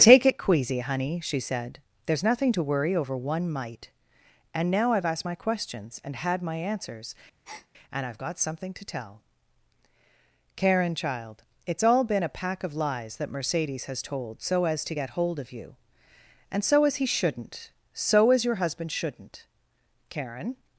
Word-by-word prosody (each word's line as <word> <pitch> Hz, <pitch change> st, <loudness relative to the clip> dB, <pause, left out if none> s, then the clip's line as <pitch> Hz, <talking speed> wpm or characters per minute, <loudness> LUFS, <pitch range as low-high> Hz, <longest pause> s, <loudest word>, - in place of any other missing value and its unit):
"Take 255 Hz, +3 st, +13 dB
it 265 Hz, -, +5 dB
queasy, 135 Hz, -8 st, +2 dB
honey," 135 Hz, +6 st, -2 dB
she 155 Hz, -4 st, -2 dB
said. 120 Hz, -1 st, -5 dB, 0.3 s
"There's 160 Hz, +1 st, +1 dB
nothing 245 Hz, +4 st, +3 dB
to 175 Hz, -, 0 dB
worry 145 Hz, +5 st, +1 dB
over 140 Hz, -6 st, -1 dB
one 155 Hz, +7 st, -2 dB
mite. 120 Hz, -6 st, -8 dB, 0.6 s
And 165 Hz, +2 st, 0 dB
now 225 Hz, +5 st, +3 dB
I've 200 Hz, -5 st, +1 dB
asked 165 Hz, +1 st, -1 dB
my 175 Hz, 0 st, -3 dB
questions 120 Hz, -, -5 dB
and 140 Hz, -, -7 dB
had 180 Hz, +7 st, -1 dB
my 165 Hz, -2 st, -4 dB
answers, 165 Hz, -, -6 dB, 0.7 s
and 135 Hz, -1 st, -4 dB
I've 120 Hz, -3 st, -10 dB
got 170 Hz, +1 st, -7 dB
something 165 Hz, +4 st, -2 dB
to 200 Hz, -, -13 dB
tell. 110 Hz, -, -9 dB, 1.3 s
Karen, 185 Hz, -3 st, +3 dB
child, 115 Hz, -6 st, -5 dB, 0.2 s
it's 175 Hz, +3 st, -2 dB
all 240 Hz, +3 st, +7 dB
been 210 Hz, -6 st, +1 dB
a 165 Hz, -, -5 dB
pack 185 Hz, 0 st, -4 dB
of 170 Hz, -5 st, -4 dB
lies 125 Hz, -8 st, -3 dB
that -, -, -4 dB
Mercedes 140 Hz, 0 st, -1 dB
has 135 Hz, -2 st, -5 dB
told 125 Hz, -6 st, -7 dB
so 180 Hz, -1 st, +1 dB
as 155 Hz, -3 st, 0 dB
to 160 Hz, -, -4 dB
get 140 Hz, -4 st, -4 dB
hold 175 Hz, +3 st, -1 dB
of 130 Hz, -2 st, -10 dB
you, 120 Hz, -, -12 dB, 0.7 s
and 200 Hz, +1 st, -2 dB
so 290 Hz, +4 st, +6 dB
as 290 Hz, 0 st, +2 dB
he 270 Hz, -2 st, 0 dB
shouldn't -, -, -2 dB, 0.2 s
so 215 Hz, +2 st, +5 dB
as 255 Hz, -2 st, +5 dB
your 235 Hz, -1 st, +2 dB
husband 165 Hz, -3 st, -3 dB
shouldn't, -, -, -6 dB, 0.6 s
Karen. 140 Hz, -, -6 dB
165 Hz, 175 wpm, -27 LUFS, 130-190 Hz, 1.3 s, Take